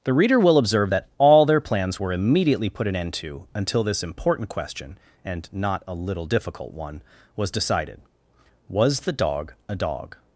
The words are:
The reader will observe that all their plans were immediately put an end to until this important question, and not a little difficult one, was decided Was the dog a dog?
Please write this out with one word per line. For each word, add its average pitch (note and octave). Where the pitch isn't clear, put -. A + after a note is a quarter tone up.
The C3
reader A#3
will E3+
observe G#2
that F#2+
all D3+
their D3+
plans F#2+
were F#2
immediately A2
put G#2+
an F#2+
end F2
to D2+
until G#2+
this G#2
important G#2+
question, C#2+
and F2
not F#2+
a F#2
little F2
difficult F2+
one, D2+
was G#2
decided F2
Was A#2
the F3
dog D#2
a G#2
dog? E2